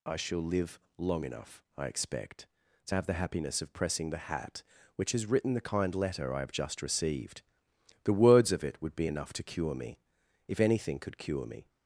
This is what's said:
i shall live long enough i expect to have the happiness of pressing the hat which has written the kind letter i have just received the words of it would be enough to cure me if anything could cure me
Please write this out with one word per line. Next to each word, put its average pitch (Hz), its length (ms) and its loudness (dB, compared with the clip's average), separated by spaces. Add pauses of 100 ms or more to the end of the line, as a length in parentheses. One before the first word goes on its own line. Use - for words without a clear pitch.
i 80 100 -4
shall 85 280 -2
live 85 360 0 (180)
long 85 260 0
enough 60 400 -10 (140)
i 71 100 -4
expect - 600 -6 (400)
to - 80 0
have 95 140 0
the 90 80 -2
happiness 85 460 -2
of 80 120 -10
pressing 82 380 -2
the 80 60 -2
hat - 460 -8 (340)
which - 160 -2
has 110 140 -2
written 131 260 2
the 117 80 0
kind 98 340 0
letter 90 400 -2
i 69 60 -2
have 64 100 -6
just - 320 -4
received 71 600 -4 (640)
the 107 80 4
words 117 400 10
of 82 120 -2
it 69 160 -6
would 78 140 -4
be 82 120 0
enough 76 280 -4
to - 100 -6
cure 78 320 -2
me 60 240 -8 (480)
if 95 120 -4
anything 110 400 2
could - 180 -10
cure 69 280 -4
me 55 220 -12 (180)